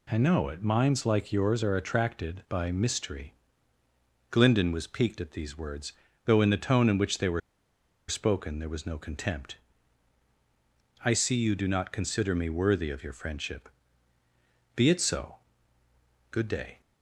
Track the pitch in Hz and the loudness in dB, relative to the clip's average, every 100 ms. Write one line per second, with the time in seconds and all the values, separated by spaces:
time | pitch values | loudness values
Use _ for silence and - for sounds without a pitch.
0 | - 110 143 170 69 80 104 110 135 131 | -2 0 2 2 0 -4 0 2 2 2
1 | 117 107 - 101 98 117 110 95 - 117 | 2 0 0 0 2 0 0 -2 0 0
2 | 117 - 80 92 - 92 87 90 120 - | 0 -4 -8 -8 -6 -4 -2 0 0 -2
3 | - 69 71 _ _ _ _ _ _ _ | -6 -12 -14 _ _ _ _ _ _ _
4 | _ _ _ 120 123 110 87 82 - - | _ _ _ 6 8 8 4 0 -6 0
5 | 117 - 85 - 76 73 76 73 - - | -2 0 -10 -8 -10 -8 -10 -10 -12 -18
6 | _ _ - 110 104 101 - 127 117 98 | _ _ 2 4 6 2 2 4 4 4
7 | 101 - 95 85 _ _ _ _ _ _ | 0 0 -2 -2 _ _ _ _ _ _
8 | - - 110 92 - 76 80 80 85 78 | -10 -2 0 0 -2 -8 -6 -6 -6 -8
9 | - 76 - 78 - - _ _ _ _ | -8 -6 -4 -6 -10 -20 _ _ _ _
10 | _ _ _ _ _ _ _ _ _ _ | _ _ _ _ _ _ _ _ _ _
11 | 123 117 - 123 113 98 98 95 90 - | 0 0 0 0 0 0 0 -2 -2 -6
12 | 92 - 98 87 85 80 95 98 78 69 | -4 -2 -2 0 -2 0 2 2 -2 -6
13 | 73 - 80 76 - - - _ _ _ | -10 -10 -10 -8 -10 -12 -16 _ _ _
14 | _ _ _ _ _ _ _ - 131 180 | _ _ _ _ _ _ _ 2 2 2
15 | - 67 - - _ _ _ _ _ _ | -2 -4 -8 -16 _ _ _ _ _ _
16 | _ _ _ 113 110 82 - - _ _ | _ _ _ -4 -4 -4 -8 -16 _ _